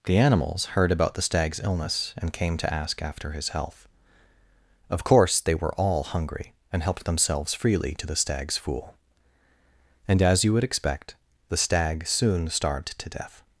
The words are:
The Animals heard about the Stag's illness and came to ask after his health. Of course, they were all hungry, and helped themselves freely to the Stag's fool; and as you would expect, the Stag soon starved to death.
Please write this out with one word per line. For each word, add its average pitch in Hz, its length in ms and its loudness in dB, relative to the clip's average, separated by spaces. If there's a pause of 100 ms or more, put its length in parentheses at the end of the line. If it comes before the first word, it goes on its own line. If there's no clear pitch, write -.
The 92 120 4
Animals 98 480 4
heard 92 260 2
about - 220 2
the - 80 -6
Stag's 80 380 0
illness 85 580 -4
and 82 160 -4
came 85 240 -2
to 78 160 -4
ask 76 280 -6
after 76 320 -8
his 76 160 -6
health. - 380 -6 (1000)
Of - 140 -2
course, 113 360 6
they 82 160 2
were 80 200 -4
all 90 280 2
hungry, - 500 -4 (180)
and 90 100 -2
helped - 240 -2
themselves 78 480 0
freely 95 420 0
to - 120 -10
the 76 80 -6
Stag's 69 420 -4
fool; - 380 -6 (1120)
and 95 140 4
as 92 220 6
you 107 100 4
would 117 100 4
expect, - 520 -4 (340)
the 87 80 -2
Stag 80 500 0
soon 90 420 0
starved - 480 -4
to - 120 -14
death. - 340 -14 (160)